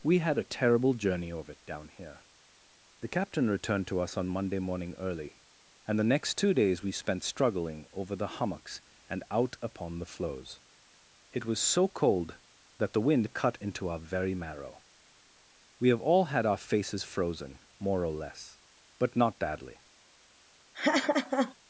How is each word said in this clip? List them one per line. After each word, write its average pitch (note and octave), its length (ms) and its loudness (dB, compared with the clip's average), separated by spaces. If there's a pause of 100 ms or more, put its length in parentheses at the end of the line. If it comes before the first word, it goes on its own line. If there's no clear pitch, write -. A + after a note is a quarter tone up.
"We F3 140 6
had D#3+ 220 2
a - 160 -6
terrible B2 400 4
journey F2+ 360 0
of D#2+ 160 -8
it D2 200 -16
down D2+ 220 -8
here. D2+ 320 -16 (800)
The A#2 60 -6
captain D#3+ 420 0
returned G2 380 0
to F#2 120 0
us F2+ 180 -2
on F#2 100 0
Monday F#2+ 300 -2
morning F2+ 400 -4
early, E2 460 -6 (440)
and G#2+ 120 2
the A2 120 4
next - 280 0
two G3+ 160 4
days G2 260 4
we G2 100 -2
spent F#2 320 -4
struggling E2+ 680 -2
over F#2+ 220 -4
the G2 240 -6
hummocks - 420 -6 (260)
and F#2 220 -6
out A#2+ 320 -2
upon E2+ 380 -8
the E2+ 80 -8
floes. C#2+ 520 -8 (720)
It B2 140 -6
was A2+ 140 -2
so - 280 4
cold F#2 500 2 (420)
that G#2 140 0
the A2 140 2
wind C3 260 2
cut - 280 0
into G2 280 -4
our E2 100 -4
very F#2 340 -2
marrow. D2+ 480 -8 (960)
We B2 100 6
have A#2 120 4
all E3+ 240 6
had C3 220 0
our G2 100 4
faces G#2 460 -2
frozen, D2+ 560 -4 (200)
more G2 240 0
or D#2+ 100 0
less, - 460 -10 (380)
but - 180 0
not A#2+ 220 4
badly. D2 440 -6 (1900)